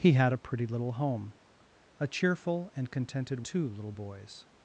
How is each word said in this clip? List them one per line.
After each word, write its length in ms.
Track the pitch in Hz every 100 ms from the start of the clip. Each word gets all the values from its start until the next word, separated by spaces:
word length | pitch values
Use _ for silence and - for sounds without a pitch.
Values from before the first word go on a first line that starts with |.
He 120 | 180
had 200 | 131 127
a 40 | 127
pretty 280 | - 120
little 280 | 117 120 120
home, 420 | 117 143 117 104 - _ _ _ _ _ _
a 80 | 143
cheerful 640 | - 185 175 - 170 175
and 140 | - 127
contented 520 | 139 123 135 131 127
two 240 | 113 180 143
little 240 | 104 107
boys. 560 | 101 101 98 101 - - _